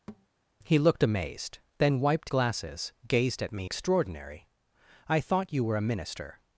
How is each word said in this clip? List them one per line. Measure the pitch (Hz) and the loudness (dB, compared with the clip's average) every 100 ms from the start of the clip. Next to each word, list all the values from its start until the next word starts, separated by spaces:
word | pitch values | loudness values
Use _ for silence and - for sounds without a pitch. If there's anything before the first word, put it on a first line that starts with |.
| - - _ _ _ _ | -18 -20 _ _ _ _
He | - 151 | 2 4
looked | 160 - | 4 4
amazed. | 117 107 82 135 - - _ _ | 2 2 -2 -8 -12 -14 _ _
Then | 147 135 | 2 4
wiped | 143 160 - | 2 0 0
glasses, | 131 120 - 80 71 - _ - | 0 0 -2 -8 -10 -12 _ 0
gazed | 123 127 - | 2 2 -2
at | 98 | -6
me, | 101 | -6
extraordinary. | 92 - - 185 95 78 71 76 _ _ _ _ _ - - | -6 -6 0 0 0 -6 -12 -16 _ _ _ _ _ -20 -2
I | 156 | -2
thought | - 185 190 | 2 -2 0
you | 143 | -2
were | 113 107 | 0 0
a | |
minister." | 107 107 76 - 71 - _ | 0 -2 -6 -10 -12 -14 _